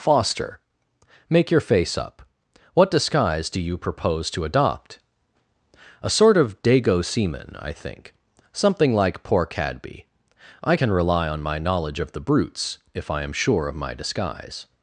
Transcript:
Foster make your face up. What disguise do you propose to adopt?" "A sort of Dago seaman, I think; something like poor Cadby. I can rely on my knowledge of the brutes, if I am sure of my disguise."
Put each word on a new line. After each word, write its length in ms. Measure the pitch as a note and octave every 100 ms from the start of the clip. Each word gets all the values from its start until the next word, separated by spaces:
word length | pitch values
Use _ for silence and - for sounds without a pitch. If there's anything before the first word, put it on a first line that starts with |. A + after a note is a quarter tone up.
Foster 580 | - C#3+ G#2+ - - - _ _ _ _ _ _ _
make 220 | E3 E3
your 100 | D#3+
face 340 | - G2+ E2+
up. 280 | - G#1+ - - _ _ _ _
What 160 | - F#3+
disguise 600 | D#3 - D3+ G2+ D#2 E2
do 100 | G2
you 160 | E2+ F2
propose 540 | - - F#2+ D#2+ D#2+
to 140 | -
adopt?" 520 | D#2 C3+ C3 B1 _ - _ _ _ _ _ _ _ _ - _
"A 80 | -
sort 280 | - A3 F#3+
of 220 | B2 G2
Dago 420 | A#2 C3 G#2+ F2+
seaman, 500 | F2 - G2 C2 - -
I 120 | D2
think; 440 | D#2 C#2 - - _ _ _ _
something 440 | - G3+ F#3 C#3+
like 260 | G#2+ F#2+ -
poor 240 | - G2
Cadby. 640 | D#2+ - C#2+ B1+ - - _ _ _ _ - -
I 120 | -
can 200 | E3+ A#2+
rely 360 | F#2 F2 E2+ D#2+
on 140 | D2+
my 160 | D2+ D2+
knowledge 400 | E2 F#2 D2+ D2+
of 140 | D#2+
the 80 | -
brutes, 580 | E2 C#3+ E2 - - - _
if 160 | F#2 -
I 120 | D2+
am 100 | C#2+
sure 340 | - - G2 D2
of 80 |
my 180 | C#2+ C#2
disguise." 760 | A#1+ - - F2+ G#1 B1+ - - _